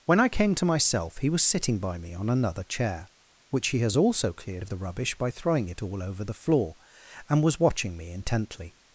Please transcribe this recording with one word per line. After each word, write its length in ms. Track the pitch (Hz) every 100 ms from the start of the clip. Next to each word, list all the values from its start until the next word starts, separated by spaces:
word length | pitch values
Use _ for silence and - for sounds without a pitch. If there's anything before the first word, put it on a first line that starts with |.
When 140 | - 185
I 100 | 247
came 260 | - 208
to 100 | 185
myself 540 | 180 160 - 107 85 -
he 100 | 135
was 140 | 170
sitting 340 | - - - 107
by 220 | 95 87
me 120 | 85
on 160 | 87 104
another 360 | 127 113 87
chair, 440 | 90 - 117 85 92 _ _ _ _
which 160 | 135 -
he 120 | 123
has 160 | 117
also 380 | 123 220 226 101
cleared 320 | - - 92
of 80 | 95
the 80 | 92
rubbish 420 | 92 90 123 -
by 140 | 123
throwing 380 | - 170 160 92
it 120 | 87
all 220 | 101 98
over 220 | 92 95 107
the 80 |
floor, 420 | 110 - 151 87 - - - - - -
and 120 | 147
was 200 | 156 151
watching 340 | 170 - 98 85
me 160 | 85
intently. 640 | 90 - 117 107 - 85 _ _